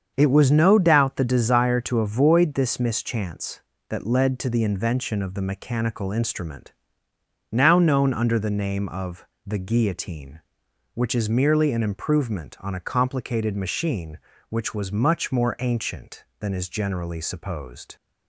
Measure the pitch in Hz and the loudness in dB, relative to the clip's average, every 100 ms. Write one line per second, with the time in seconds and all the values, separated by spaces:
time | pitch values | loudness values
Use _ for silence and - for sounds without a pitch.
0 | _ - 143 147 139 151 170 214 170 151 | _ 2 4 6 6 6 6 6 6 4
1 | 139 - 123 127 113 123 123 123 - 120 | 4 0 2 2 4 2 4 0 0 0
2 | 104 110 147 170 170 139 131 - 120 - | 0 2 4 4 2 0 -2 0 -2 -2
3 | - 117 92 - - - _ _ _ 110 | -4 -6 -6 -8 -14 -14 _ _ _ -6
4 | 107 123 135 131 131 117 110 98 117 127 | 0 2 2 0 0 0 2 0 0 -2
5 | - 104 95 98 95 98 - 117 113 - | -2 -4 -2 -2 -4 -4 -6 -2 -2 -2
6 | 95 107 113 - 82 69 - _ _ _ | -2 -2 -2 -4 -8 -8 -16 _ _ _
7 | _ _ _ _ _ 113 147 180 170 139 | _ _ _ _ _ 2 4 6 4 4
8 | 139 98 117 113 104 101 101 98 101 95 | 2 2 0 0 0 -2 -2 -2 -4 -4
9 | 92 87 - _ 98 104 92 117 107 90 | -6 -8 -18 _ -6 -6 0 0 0 -2
10 | - 80 67 76 _ _ _ _ _ - | -8 -10 -12 -18 _ _ _ _ _ -4
11 | 120 123 104 117 143 156 151 117 107 98 | -2 0 0 2 2 2 2 0 -2 -2
12 | - 151 123 98 71 - 98 92 - 123 | 0 0 0 -4 -6 -10 -6 -6 -4 -2
13 | 127 131 - 117 107 101 92 - 165 107 | 0 -2 -4 -2 0 -2 -4 -4 -4 -4
14 | 80 78 _ _ _ 113 113 107 95 101 | -6 -12 _ _ _ -6 -4 -6 -4 0
15 | 139 165 - 127 120 - 127 120 - 76 | 0 0 -2 0 0 -2 -2 -2 -4 -10
16 | 58 - _ _ 104 95 90 - 101 92 | -14 -20 _ _ -4 -4 -4 -4 -2 -2
17 | 85 82 - 78 95 82 65 62 - - | -4 -6 -6 -8 -6 -8 -8 -14 -18 -20
18 | _ _ | _ _